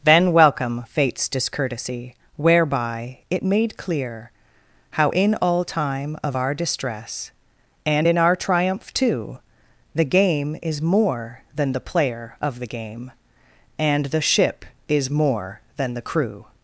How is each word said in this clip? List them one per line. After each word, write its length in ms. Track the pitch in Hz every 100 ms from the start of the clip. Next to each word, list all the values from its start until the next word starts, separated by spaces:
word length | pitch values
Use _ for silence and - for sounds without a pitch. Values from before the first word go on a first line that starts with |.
Then 280 | 151 160 185
welcome 520 | 165 156 - 123 120 120
Fate's 400 | - 139 - -
discourtesy 840 | 135 - - 131 120 - 123 123 _ _
Whereby 840 | - 156 170 156 135 117 117 120 131 _
it 140 | 190
made 340 | 190 202 226 -
clear, 540 | - 156 127 113 113 _ _ _ _ _ _
How 200 | - 151
in 240 | 180 202 214
all 240 | 180 175 175
time 500 | - 147 135 143 156
of 140 | 147 131
our 180 | 131
distress, 800 | 143 131 - 131 110 113 - - _ _ _ _ _
And 240 | 151 151
in 120 | 165 170
our 180 | 170
triumph 580 | 180 - 175 185 190 -
too, 460 | - 262 131 107 123 _ _ _ _ _
The 80 | 151
game 540 | 143 180 196 147 143 156
is 200 | 165 147
more 600 | 160 196 208 120 117 120 _
than 160 | - 139
the 80 | 127
player 560 | - 175 139 117 117 -
of 180 | 147 123
the 80 | 123
game, 460 | 117 110 117 127 _ _ _ _ _ _ -
And 280 | 151 147 139
the 140 | 156
ship 440 | 143 - 143 - - _ -
is 200 | 147 127
more 520 | 147 151 113 92 101 _ -
than 160 | 127
the 80 | 120
crew! 460 | - 165 117 104 - _